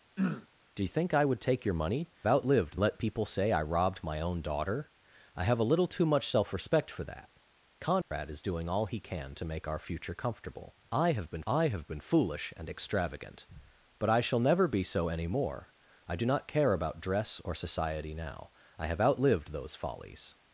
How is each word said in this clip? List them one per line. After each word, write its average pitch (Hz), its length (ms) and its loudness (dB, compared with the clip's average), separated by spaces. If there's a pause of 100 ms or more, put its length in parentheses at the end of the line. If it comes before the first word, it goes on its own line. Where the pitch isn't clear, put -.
(760)
Do 101 80 -2
you 95 60 0
think 175 240 0
I 147 120 6
would 127 160 0
take 127 240 0
your 95 100 2
money, 95 360 0 (160)
outlived 123 540 4
let 104 200 2
people 110 240 -2
say 101 280 0
I 80 100 2
robbed 85 420 0
my 78 160 -4
own 85 220 -2
daughter? 82 500 -4 (440)
I 92 80 -4
have 117 160 2
a 113 100 2
little 175 180 4
too - 180 0
much 151 220 2
self 107 240 2
respect - 380 0
for - 160 -8
that. - 240 -14 (500)
Conrad 76 500 -2
is 90 120 -8
doing 85 260 -2
all 101 200 0
he 104 120 -6
can 71 360 -8
to - 100 -6
make 80 220 -4
our 78 120 -4
future - 360 -8
comfortable. - 600 -8 (160)
I 156 220 2
have 95 160 -4
been 82 160 -6
I 147 240 2
have 87 160 -4
been 76 140 -6
foolish 95 560 0
and 82 120 -8
extravagant. - 760 -4 (520)
But 107 120 2
I 117 100 6
shall 120 200 2
never 170 260 6
be 107 160 2
so 85 260 0
any 82 200 -2
more. 95 440 -2 (340)
I 87 100 -4
do 113 100 0
not 131 220 0
care 147 240 4
about 82 280 0
dress 98 440 0
or 82 100 -2
society 78 580 -2
now. 78 380 -8 (260)
I 78 120 -2
have 85 120 0
outlived 120 520 4
those 69 220 -6
follies." 50 600 -8 (180)